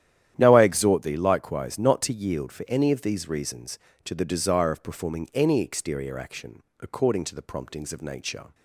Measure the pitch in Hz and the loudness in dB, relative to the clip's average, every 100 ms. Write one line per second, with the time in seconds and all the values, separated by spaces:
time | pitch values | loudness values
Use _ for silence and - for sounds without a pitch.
0 | _ _ _ - 123 120 107 - 107 92 | _ _ _ 4 8 10 8 4 2 2
1 | 80 76 95 90 - 78 65 - 123 - | 0 -2 0 0 -2 -6 -6 0 2 2
2 | - 110 101 80 65 - - 127 143 135 | -2 -4 -4 -4 -6 -10 -4 0 0 0
3 | 107 101 82 78 71 62 60 - _ _ | -2 -4 -4 -6 -6 -10 -14 -16 _ _
4 | - 87 85 87 92 90 82 78 - - | -12 -4 -2 0 2 2 2 -2 -8 -8
5 | 85 82 82 - 156 143 82 - - 69 | -6 -6 -4 0 2 2 -2 -6 -6 -6
6 | 67 64 64 - 60 53 _ _ - - | -6 -8 -12 -14 -16 -20 _ _ -14 0
7 | 131 101 80 71 - 76 65 76 76 78 | 0 0 -4 -10 -10 -10 -8 -10 -10 -10
8 | 73 64 - - - _ | -10 -8 -10 -12 -16 _